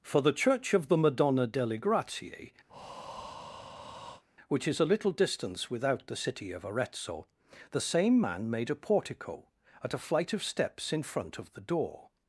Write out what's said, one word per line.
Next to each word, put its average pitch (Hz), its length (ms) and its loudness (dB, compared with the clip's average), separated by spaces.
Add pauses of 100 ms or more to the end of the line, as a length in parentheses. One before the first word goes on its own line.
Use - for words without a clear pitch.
For - 200 4
the 139 120 6
Church - 400 4
of 170 140 4
the 170 100 6
Madonna 139 500 6
delle 113 300 0
Grazie, - 720 -2 (2000)
which 143 180 2
is 143 140 0
a 160 40 8
little 202 260 2
distance - 600 -2
without 123 360 0
the 120 100 -6
city 107 340 -4
of 87 140 -8
Arezzo, 98 640 -4 (440)
the 139 100 0
same 220 400 4
man 107 300 0
made 117 220 -4
a 147 40 0
portico - 760 -2 (340)
at 131 100 -4
a 135 60 -4
flight 170 340 -2
of 208 100 -2
steps - 500 -2
in 156 100 0
front - 360 -6
of - 140 -12
the - 80 -14
door. 120 480 -4 (200)